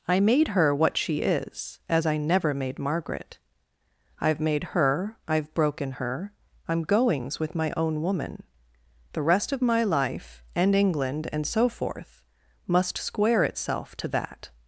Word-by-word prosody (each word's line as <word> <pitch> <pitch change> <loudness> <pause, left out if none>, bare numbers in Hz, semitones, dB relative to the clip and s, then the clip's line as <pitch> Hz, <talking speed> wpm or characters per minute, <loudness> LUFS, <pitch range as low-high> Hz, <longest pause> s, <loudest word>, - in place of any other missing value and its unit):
I 180 +2 +4
made 245 +10 +5
her 165 -8 +4
what 160 +3 +2
she 150 -2 0
is - - -2
as 165 0 +2
I 155 -1 +2
never 155 0 +2
made 135 -1 -4
Margaret. 150 +3 -4 0.8
I've 155 -1 +1
made 155 -2 0
her 175 +8 +2
I've 155 -1 -1
broken 150 -3 0
her.... 130 +11 -5 0.3
I'm 165 0 0
goings 165 - +1
with 160 +2 -4
my 160 -1 -1
own 160 -1 -1
woman. 180 -4 -3 0.7
The 155 - -2
rest 180 - +3
of 265 - -2
my 230 -2 +3
life 130 - -2
and 195 +3 +4
England, 155 -6 +1
and 150 -1 -1
so 230 +6 +3
forth, 240 - -7 0.4
must 180 +1 +2
square 215 -2 +2
itself - - -3
to - - -4
that...." - - -5
160 Hz, 155 wpm, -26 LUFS, 150-195 Hz, 0.8 s, made